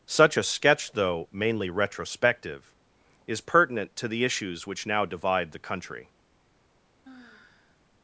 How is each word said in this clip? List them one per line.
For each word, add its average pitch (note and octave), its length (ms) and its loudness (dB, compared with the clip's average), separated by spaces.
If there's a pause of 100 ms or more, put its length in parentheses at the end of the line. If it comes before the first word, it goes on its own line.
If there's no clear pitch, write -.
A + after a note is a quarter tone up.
Such D#3 280 6
a A#2 60 4
sketch, - 520 2
though F#2 380 0
mainly G#2 380 -2
retrospective, F2 1040 -2 (540)
is A2 120 -4
pertinent B2 580 0
to A#2+ 100 -6
the A#2 180 0
issues F#2+ 420 -6
which G2 220 -8
now G#2+ 180 0
divide F#2 460 -2
the E2 80 -14
country. C2 500 -10 (2000)